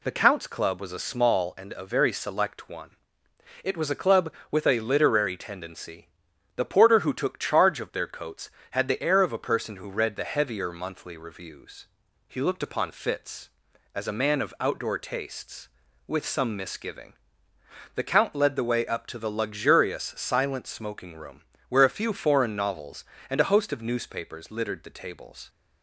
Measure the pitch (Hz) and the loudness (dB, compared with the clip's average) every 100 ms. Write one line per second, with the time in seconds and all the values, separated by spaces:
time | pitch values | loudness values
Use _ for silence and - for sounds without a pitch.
0 | 131 - 233 285 - - 104 92 95 90 | -4 4 4 4 -4 0 0 0 -6 -6
1 | - 123 123 101 87 - 98 - 95 123 | -6 2 4 4 0 -6 -10 -10 -2 2
2 | 143 101 104 98 104 - - 82 82 _ | 2 0 -4 -2 -2 -4 -12 -12 -12 _
3 | _ _ _ _ - - 180 185 147 143 | _ _ _ _ -20 -8 -6 -4 -4 0
4 | 185 190 160 - - 156 151 120 110 143 | 4 4 2 -12 -2 2 2 2 2 4
5 | 151 110 101 92 - 95 85 82 - 82 | 6 4 2 -4 -8 -10 -10 -12 -14 -16
6 | _ _ _ _ _ - 123 190 226 220 | _ _ _ _ _ -6 0 6 8 8
7 | 151 127 135 - - 156 185 135 107 95 | 2 0 -4 -2 2 6 6 2 -6 -4
8 | 87 - 82 - - _ - 127 131 131 | -4 -6 -10 -10 -16 _ -4 -2 0 0
9 | 147 190 180 113 - 117 - 95 98 98 | 2 4 2 0 0 0 0 -10 -6 0
10 | 113 98 90 147 143 107 92 85 90 92 | 0 0 -4 0 -2 -2 -4 -4 -8 -8
11 | 90 85 82 82 85 71 60 - - _ | -12 -12 -12 -12 -14 -14 -18 -20 -20 _
12 | _ _ _ 123 139 127 143 - 87 - | _ _ _ -2 -2 -2 -4 -2 -2 -2
13 | 127 101 - - - _ _ _ _ 101 | -4 -4 -6 -16 -16 _ _ _ _ -4
14 | 104 107 139 147 104 - 135 - 117 98 | -4 0 0 0 -2 -2 -2 -2 -2 -4
15 | - 110 76 - - - - _ _ _ | -4 -8 -8 -12 -14 -18 -20 _ _ _
16 | - 156 - - 123 104 95 - 92 67 | -4 -4 -2 -2 -2 -2 -6 -8 -10 -10
17 | 53 _ _ _ _ _ _ - - - | -18 _ _ _ _ _ _ -20 -8 -6
18 | - 190 226 143 143 135 120 117 117 113 | 0 0 0 0 0 0 0 0 -2 -6
19 | - 117 110 107 110 104 120 160 107 82 | -6 -8 -6 -4 -4 -2 4 4 4 -2
20 | - - - 127 139 135 - - 107 101 | -10 -10 -2 0 0 -4 -8 -10 -8 -8
21 | 90 80 76 65 _ _ _ 131 131 - | -12 -12 -14 -16 _ _ _ 6 6 4
22 | 226 - 151 139 117 101 101 85 73 - | -2 0 4 4 2 0 -2 -2 -10 -14
23 | - - - 139 147 208 - 120 113 120 | -18 -20 -4 0 4 4 2 -6 -2 -4
24 | - 92 85 80 - 107 104 90 - - | -4 -10 -10 -12 -10 -6 -4 -6 -10 -12
25 | 92 87 58 - - _ _ _ | -12 -12 -16 -16 -20 _ _ _